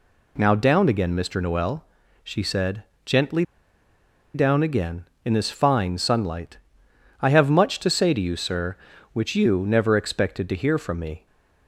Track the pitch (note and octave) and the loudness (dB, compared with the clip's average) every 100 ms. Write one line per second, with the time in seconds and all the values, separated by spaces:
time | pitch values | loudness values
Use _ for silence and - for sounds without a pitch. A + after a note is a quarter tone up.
0 | _ _ _ - G#2 G#2 B2+ E3 F#3 G2+ | _ _ _ 0 2 4 4 4 2 2
1 | F2 F2 F2+ G2 F2+ E2+ F2 D#3 _ _ | 0 -2 -2 -4 -2 -2 -2 -4 _ _
2 | _ _ - - G2 G2+ F#2 G#2 - _ | _ _ -10 -6 -4 -2 -2 -4 -14 _
3 | - B2+ C#3+ D#3+ F3 _ _ _ _ _ | 0 0 2 -2 -2 _ _ _ _ _
4 | _ _ _ C#3 C3+ C#3+ D#3 B2+ E2+ F2 | _ _ _ -2 2 2 0 -2 -4 -6
5 | - _ A#2+ A2 - - C#3 C3 F#2 F2+ | -12 _ -2 0 -2 0 2 2 0 -2
6 | - A#2 F#2+ E2+ E2+ - _ _ _ _ | -2 -2 -2 -8 -12 -20 _ _ _ _
7 | _ _ C3+ D3+ C#3 D#3 A3+ - F#3 - | _ _ 4 4 4 4 2 0 -4 0
8 | F3+ B2+ F2+ E2+ - F2+ F2 F#2 - - | 0 0 -2 -4 -4 -4 -4 -8 -20 -20
9 | - A#2 A2 G3+ G3+ F#2 G2 A2+ A2 G#2+ | -8 -6 -2 0 2 2 2 2 4 2
10 | - - G2 - F#2 F#2 C3+ D#3 - E2+ | 0 -2 -2 -2 -4 -2 -2 -2 -4 -6
11 | D#2 D#2+ _ _ _ _ | -8 -10 _ _ _ _